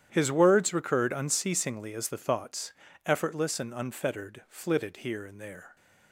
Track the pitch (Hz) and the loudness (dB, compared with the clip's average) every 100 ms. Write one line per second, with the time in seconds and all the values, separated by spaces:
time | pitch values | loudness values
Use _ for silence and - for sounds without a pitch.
0 | _ 170 139 143 180 202 190 170 - 135 | _ 0 2 8 8 8 4 -2 0 2
1 | 120 139 143 - 190 170 139 110 107 107 | 2 0 -2 -2 0 -2 -2 -6 -8 -6
2 | - 117 - 117 92 - - - - - | -6 -4 0 0 -2 -10 -10 -14 -20 -8
3 | - 151 160 156 156 - 117 120 123 - | 0 0 0 -2 -2 -2 -6 -4 -6 -2
4 | 135 110 101 113 - - - 160 104 - | -2 -2 -10 -14 -20 -10 0 0 0 -8
5 | 123 107 98 101 104 90 - - _ _ | -6 -6 -8 -14 -14 -14 -18 -20 _ _
6 | _ | _